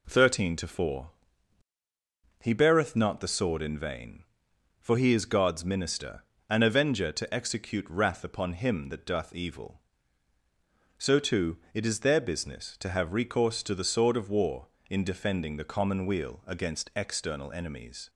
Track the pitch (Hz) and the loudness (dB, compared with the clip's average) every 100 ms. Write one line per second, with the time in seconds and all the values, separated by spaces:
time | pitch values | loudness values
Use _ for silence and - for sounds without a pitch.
0 | - 123 131 127 92 82 87 - 85 67 | 2 6 6 6 0 -2 -6 -2 -2 -2
1 | 71 _ _ _ _ _ _ _ _ _ | -8 _ _ _ _ _ _ _ _ _
2 | _ _ _ _ 120 110 156 165 147 117 | _ _ _ _ -2 4 6 6 4 2
3 | 107 - 85 - 92 80 76 73 76 62 | 2 0 -4 0 0 0 -2 -4 -6 -8
4 | 58 - - _ _ _ _ _ - 120 | -12 -18 -20 _ _ _ _ _ 0 4
5 | 127 113 - 104 92 82 85 98 85 - | 6 4 2 2 2 0 -2 -2 -2 -6
6 | 69 - _ _ _ 110 113 120 147 110 | -8 -14 _ _ _ 4 6 4 2 0
7 | 82 - - - - 113 - 104 - 87 | -2 -4 -6 -4 -4 -8 -4 -6 -4 0
8 | 104 92 - - 92 85 127 92 69 73 | 0 0 -10 -4 -4 -2 -2 -2 -6 -10
9 | - 85 78 85 87 69 55 - _ _ | -4 -4 -4 -8 -8 -8 -16 -16 _ _
10 | _ _ _ _ _ _ _ _ _ _ | _ _ _ _ _ _ _ _ _ _
11 | - 143 - 107 85 82 _ 113 113 107 | 2 4 4 0 0 -4 _ -4 -2 0
12 | 131 156 113 76 - 65 - - 95 92 | 2 2 2 -6 -6 -12 -16 -10 -4 -2
13 | 85 104 120 123 117 110 - 92 90 - | 0 -2 -2 0 0 0 -6 -4 -2 2
14 | 117 120 101 104 87 65 - _ _ 95 | 2 2 0 0 0 -4 -14 _ _ -2
15 | 92 90 104 95 78 76 76 104 98 95 | -2 -2 -2 -2 -4 -6 -6 -2 0 0
16 | 92 95 65 60 - 90 90 80 - 104 | -2 -2 -4 -10 -10 -6 -4 -6 -6 -6
17 | 101 - 85 73 69 80 85 67 58 62 | -6 -6 -6 -6 -8 -8 -8 -10 -14 -16
18 | - | -18